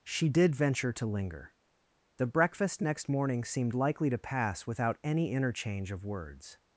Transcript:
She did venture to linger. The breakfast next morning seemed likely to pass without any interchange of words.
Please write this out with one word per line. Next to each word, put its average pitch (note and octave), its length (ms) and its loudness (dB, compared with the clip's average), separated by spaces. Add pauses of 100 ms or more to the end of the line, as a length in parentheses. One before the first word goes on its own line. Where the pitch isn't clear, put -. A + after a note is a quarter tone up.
She - 260 0
did D#3+ 260 6
venture C3+ 380 2
to A#2+ 140 -4
linger. F#2+ 480 -4 (640)
The B2+ 80 2
breakfast E3+ 560 2
next D3+ 260 -2
morning C3+ 360 0
seemed A#2+ 320 -2
likely C#3+ 360 2
to A#2+ 80 0
pass A2+ 480 -2
without A#2 380 0
any D3+ 280 0
interchange G#2+ 600 -2
of F#2+ 120 -8
words. D#2+ 540 -8 (200)